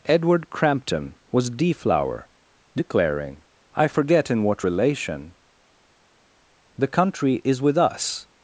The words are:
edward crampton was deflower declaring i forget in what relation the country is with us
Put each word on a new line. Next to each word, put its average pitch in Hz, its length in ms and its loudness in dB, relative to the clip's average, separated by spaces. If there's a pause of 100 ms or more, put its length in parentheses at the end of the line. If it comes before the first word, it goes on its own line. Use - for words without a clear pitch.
edward 165 440 2
crampton 127 640 -2 (180)
was 123 200 0
deflower 87 760 -2 (480)
declaring 73 680 -2 (320)
i 151 120 2
forget 151 440 2
in 113 100 0
what 104 240 0
relation 90 720 -2 (1400)
the 135 100 0
country 147 580 0
is 131 160 0
with 143 160 2
us - 500 -2 (160)